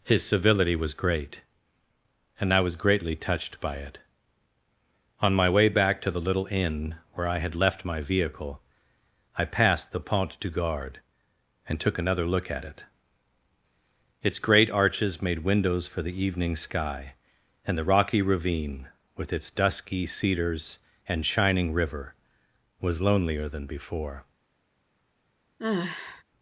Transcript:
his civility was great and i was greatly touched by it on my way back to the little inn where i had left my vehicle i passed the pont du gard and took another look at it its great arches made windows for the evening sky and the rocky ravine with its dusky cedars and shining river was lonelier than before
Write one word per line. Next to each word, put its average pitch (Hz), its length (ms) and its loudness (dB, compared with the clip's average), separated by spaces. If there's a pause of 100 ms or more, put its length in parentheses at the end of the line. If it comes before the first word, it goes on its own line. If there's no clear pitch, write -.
his 107 220 2
civility 95 500 4
was 80 180 -2
great 82 500 -4 (960)
and 95 140 2
i 95 60 6
was 90 160 0
greatly 85 400 2
touched - 460 -4
by 71 140 -6
it 69 240 -12 (1200)
on 98 140 4
my 92 140 6
way 101 180 6
back 98 360 2
to 98 80 -2
the 87 100 -4
little 92 260 0
inn 80 480 -2 (180)
where 87 140 -4
i 87 120 0
had 85 160 -4
left 95 300 2
my 82 160 -4
vehicle 76 600 -2 (760)
i 87 100 0
passed 98 460 2
the 90 80 -4
pont 95 400 -2
du 98 100 -6
gard 80 520 -4 (680)
and 82 120 -2
took - 180 0
another 87 260 0
look 90 240 0
at 69 160 -6
it - 180 -16 (1400)
its 101 160 0
great 110 320 6
arches 98 500 0
made 85 240 -2
windows 92 420 2
for - 140 -6
the 90 220 -4
evening 87 320 0
sky 71 600 -6 (520)
and 90 100 -2
the 80 80 -2
rocky 98 380 2
ravine 82 640 -2 (300)
with 92 160 -4
its 80 180 -6
dusky 92 560 0
cedars 85 720 -2 (280)
and 85 180 -2
shining 92 480 2
river 76 420 -4 (680)
was 87 200 -2
lonelier 85 480 2
than 73 180 -8
before 71 580 -8 (2250)